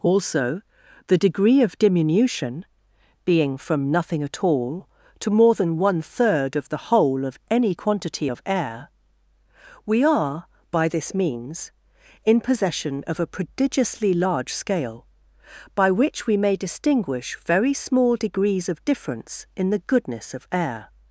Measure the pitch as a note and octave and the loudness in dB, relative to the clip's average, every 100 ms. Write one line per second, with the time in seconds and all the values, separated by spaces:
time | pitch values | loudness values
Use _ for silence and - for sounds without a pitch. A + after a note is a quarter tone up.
0 | F3 F#3+ - D3+ B2 E3+ _ _ _ - | 2 0 0 -2 -2 -6 _ _ _ -20
1 | - F3+ G3 - G3+ C4+ A3 - G#3 F3+ | 0 2 2 2 4 4 2 2 2 4
2 | D#3 F3 B3 - B2 C3+ - _ _ _ | 2 2 2 -2 -6 -8 -14 _ _ _
3 | _ _ - E3+ C#3 C3+ - D3+ C#3 E3+ | _ _ 0 2 2 -2 -2 -2 0 0
4 | - D#3+ C#3+ - F#3 C#3+ A#2+ E3+ - _ | -2 -4 -6 -2 0 0 -2 -8 -14 _
5 | _ _ G#3+ G#3+ A#3 A3+ E3+ D#3+ G3 F3 | _ _ 0 6 6 4 0 2 0 0
6 | - - A#3+ D#3 C3+ D3 - D3+ - A#3 | -4 0 2 2 0 -4 -4 -10 2 4
7 | D3 C3+ C3+ - _ A#3 A#3 F3 - G#3 | 4 0 -4 -8 _ 0 0 0 -2 -2
8 | E3+ - C#3+ B2 - G3 C3 A2+ C#3 _ | -4 -4 -6 -4 -4 -4 -4 -8 -16 _
9 | _ _ _ _ _ _ - - - A3+ | _ _ _ _ _ _ -20 -16 -2 2
10 | D4 C#4 C#3+ D3+ - _ _ E3 E3 E3 | 4 2 0 -4 -12 _ _ 0 0 -2
11 | - F#3+ F3+ A#2+ B2 E3 - _ _ _ | -4 -2 -2 -4 -10 -12 -14 _ _ _
12 | _ _ - A#3 - B3+ F#3 - D3+ C#3 | _ _ 2 2 2 0 0 -2 -6 -6
13 | - D#3+ E3 - F3 - C4+ - B3 - | -6 -4 -4 -6 -10 -2 -2 0 -2 0
14 | G#3 F3 F3+ D3 B2 - - F#3 B2 A2+ | 0 2 0 -2 -4 -8 -4 -2 -4 -8
15 | _ _ _ _ - - - - F#3+ F#3+ | _ _ _ _ -20 -20 -8 2 2 4
16 | D4 - - G3+ G3+ G3 F3+ - D4 C4+ | 0 0 -2 2 2 0 -4 -2 0 0
17 | F3 B2 - - - F3 B3+ C#4 - B3+ | 0 -6 -8 -12 0 2 2 -2 0 2
18 | B3 A#3 G#3+ - G3+ F#3+ F3+ E3 - C#4 | 2 2 -2 0 0 0 -2 -4 -2 -2
19 | - A2+ - - - - F#3 G3+ - B3+ | -4 -8 -8 -12 -12 -4 -2 -2 0 -2
20 | - A#2 - B2+ - F3+ D3+ A2+ G#2+ _ | 0 -10 -8 -12 -6 -2 -2 -6 -14 _
21 | _ | _